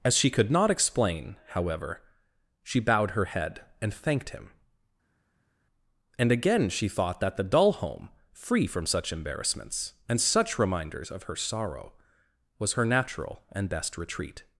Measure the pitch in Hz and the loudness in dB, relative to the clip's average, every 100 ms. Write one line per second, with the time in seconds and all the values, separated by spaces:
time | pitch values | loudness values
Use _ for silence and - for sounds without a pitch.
0 | 127 - 139 - 107 165 214 185 - - | 4 4 4 4 4 4 4 4 2 4
1 | 104 82 65 95 - 92 87 82 82 - | 2 0 -8 -14 -6 -2 -2 -2 -6 -10
2 | _ _ _ _ _ _ - 123 113 107 | _ _ _ _ _ _ -2 0 4 2
3 | 107 - 95 90 80 - - - 107 - | 2 0 0 0 -4 -6 -20 -6 -6 -2
4 | - 139 - - - _ _ _ _ _ | -2 -2 -4 -14 -16 _ _ _ _ _
5 | _ _ _ _ _ _ _ _ _ _ | _ _ _ _ _ _ _ _ _ _
6 | _ - 120 120 175 226 107 - 104 - | _ 0 2 4 4 4 2 0 -2 0
7 | 90 90 98 - 95 147 202 170 82 50 | -2 0 -2 -2 2 6 4 2 -6 -8
8 | - - _ - - 240 147 90 80 87 | -14 -20 _ -18 -2 0 0 -2 -2 -2
9 | - 82 78 69 - - 52 - - _ | -2 -6 -6 -4 -4 -6 -8 -8 -8 _
10 | - 120 - 220 - - 101 90 78 - | -4 0 4 2 2 2 2 2 -4 -10
11 | - 92 - 80 - 110 104 65 - - | -10 -10 -8 -6 -4 -4 -4 -6 -12 -20
12 | _ _ _ _ _ _ 104 - 117 127 | _ _ _ _ _ _ -2 2 2 2
13 | 127 - - - _ 98 98 82 - - | 0 -8 -10 -10 _ -6 -2 -2 -4 -8
14 | 85 - 80 - - | -8 -8 -8 -10 -20